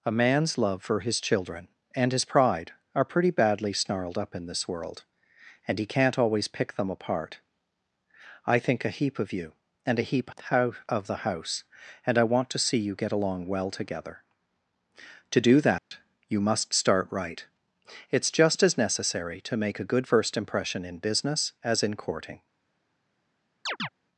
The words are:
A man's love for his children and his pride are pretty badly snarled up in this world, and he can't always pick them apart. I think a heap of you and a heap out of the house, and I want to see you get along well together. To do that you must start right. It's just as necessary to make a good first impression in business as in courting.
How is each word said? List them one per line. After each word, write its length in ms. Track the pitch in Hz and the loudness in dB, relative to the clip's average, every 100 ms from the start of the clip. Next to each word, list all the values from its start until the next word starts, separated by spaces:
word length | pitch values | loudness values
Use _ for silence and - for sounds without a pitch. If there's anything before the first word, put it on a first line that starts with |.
A 80 | - | 0
man's 460 | 110 120 139 160 - | 2 4 4 0 0
love 240 | 104 95 | 0 -2
for 200 | - 107 | -2 -2
his 200 | 107 107 | 0 -4
children 460 | - 104 90 85 90 _ _ | 0 0 0 -10 -14 _ _
and 180 | 135 127 | 0 2
his 140 | 127 | 0
pride 460 | - 147 123 85 82 - _ | 2 4 4 2 -6 -18 _
are 100 | 139 | -2
pretty 240 | 135 175 180 | 0 2 2
badly 420 | 165 110 104 104 | 4 2 2 -2
snarled 460 | 98 - 95 90 98 | -4 -4 -4 -4 -4
up 160 | 101 | -6
in 140 | 92 87 | -8 -8
this 200 | - - | -8 -6
world, 360 | 87 82 82 _ _ _ _ - - - | -6 -8 -12 _ _ _ _ -20 -12 -4
and 100 | 101 | -4
he 80 | |
can't 320 | 107 135 131 127 | -2 2 2 4
always 300 | 117 107 - | 2 2 -2
pick 260 | - 139 | -4 -6
them 160 | - 95 | -2 -4
apart. 500 | 90 - 90 80 - _ _ _ _ _ _ _ - - - - | -4 -4 -4 -4 -14 _ _ _ _ _ _ _ -20 -20 -8 0
I 100 | 120 | 2
think 260 | - 120 | 2 0
a 60 | 113 | -2
heap 300 | - 139 - | -2 -2 -2
of 120 | 104 | -4
you 220 | 98 80 _ _ _ | -4 -6 _ _ _
and 140 | - 117 | -2 -2
a 40 | |
heap 280 | 113 135 - - - | 0 -2 -2 -14 0
out 280 | 127 123 - - | 2 2 -4 -4
of 160 | 113 | -4
the 120 | 101 98 | -2 -4
house, 480 | 110 85 - - _ - - - | -4 -4 -6 -10 _ -20 -20 -8
and 140 | - 117 | 0 2
I 60 | |
want 260 | 117 123 127 | 4 2 0
to 100 | - | -2
see 180 | - 123 | 0 0
you 180 | 104 | -2
get 160 | 95 107 | -4 -2
along 360 | 104 101 92 87 | 0 0 -2 -2
well 220 | 95 95 | -2 -4
together. 540 | - 101 82 80 87 _ _ _ _ _ _ _ - - - _ | -6 -8 -8 -10 -18 _ _ _ _ _ _ _ -20 -20 -20 _
To 100 | 127 | 4
do 220 | 117 139 | 8 6
that 360 | 131 90 _ - _ _ _ | 6 0 _ -20 _ _ _
you 140 | 104 | 0
must 320 | 101 110 - | 2 0 0
start 340 | - - 95 - | 0 4 2 2
right. 340 | 98 87 85 - _ _ _ - - - | -6 -6 -10 -18 _ _ _ -20 -20 -2
It's 220 | 131 - | -2 0
just 320 | - 160 - | 4 4 6
as 140 | 185 - | 2 4
necessary 640 | 104 - - 98 85 85 | 0 0 -2 -4 -6 -8
to 160 | - 117 | -4 -2
make 220 | 104 - | -2 -2
a 40 | |
good 240 | 98 123 | 0 0
first 320 | 127 117 101 - | 2 2 2 -6
impression 480 | 101 104 95 104 | -4 -4 -4 -8
in 140 | 90 87 | -8 -6
business 540 | 107 107 139 151 - _ | -2 -2 -2 -4 -6 _
as 180 | 120 113 | -2 0
in 140 | 107 104 | 0 -4
courting. 440 | - 80 - 80 _ _ _ _ _ _ _ _ _ _ _ _ - - 175 _ _ | -6 -8 -10 -16 _ _ _ _ _ _ _ _ _ _ _ _ -10 -8 -10 _ _